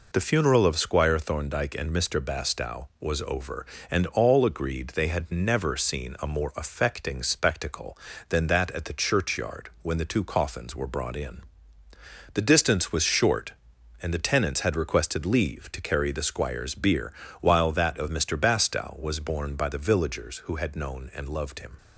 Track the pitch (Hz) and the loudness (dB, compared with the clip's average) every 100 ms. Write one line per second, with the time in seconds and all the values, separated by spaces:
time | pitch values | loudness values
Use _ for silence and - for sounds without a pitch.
0 | - - - 156 147 127 92 80 - 90 | -2 -2 2 4 6 8 6 2 2 4
1 | 80 80 - 78 71 73 71 - 71 85 | 6 4 0 -2 -2 -2 -4 -4 -2 -2
2 | - 78 65 67 64 - 60 62 71 _ | 0 -2 -2 -4 -4 -4 -6 -8 -14 _
3 | 78 76 73 67 65 - - - - 87 | -4 -4 -4 -6 -6 -10 -10 -18 -2 0
4 | 87 107 120 135 120 76 67 65 64 - | 2 4 6 6 4 0 -4 -4 -4 -2
5 | 78 85 82 87 98 117 80 62 - 69 | 0 0 -2 0 2 2 0 -2 -4 -4
6 | 64 69 73 73 73 - 78 - 120 - | -8 -6 -4 -2 -4 -6 -10 -2 -2 -2
7 | - 65 60 - 85 - 71 - - - | -8 -6 -6 0 0 0 -8 -8 -12 -14
8 | - - - 85 80 87 90 80 - - | -16 -16 0 0 4 2 2 -4 -6 -6
9 | - 101 - - 55 - - - 82 82 | 2 2 2 -6 -6 -10 -16 -8 -2 -2
10 | 82 110 90 - 73 60 60 65 65 69 | 0 -2 0 0 0 -4 -12 -8 -4 -4
11 | 62 69 65 - - - - - - - | -4 -6 -8 -10 -18 -20 -20 -20 -20 -20
12 | - - - - 110 156 - 98 - 80 | -20 -20 -4 -2 6 6 6 2 2 0
13 | - - 107 57 - - - _ - - | 0 4 4 2 -4 -18 -20 _ -20 -8
14 | 87 85 - 139 85 67 92 82 78 87 | -4 -2 2 2 2 0 0 0 2 2
15 | 80 85 87 123 80 - - - - 76 | 2 -2 2 2 2 -2 -12 -12 0 0
16 | 71 69 76 - 69 60 64 - 101 73 | 0 -2 -4 -2 -2 -2 -8 0 2 2
17 | 55 - - - 85 85 80 80 82 73 | -2 -14 -18 0 4 6 4 2 0 -2
18 | 76 78 - 78 117 113 - - - - | -4 -2 -2 2 2 2 0 -2 -6 -8
19 | 78 76 76 76 73 71 73 73 80 104 | -6 -4 -4 -4 -4 -2 -4 -2 2 4
20 | 76 - - - - 80 82 76 69 65 | 2 -4 -12 -12 -8 -6 -4 -4 -6 -8
21 | 65 - 69 76 71 - - - - | -10 -10 -6 -6 -6 -10 -16 -18 -20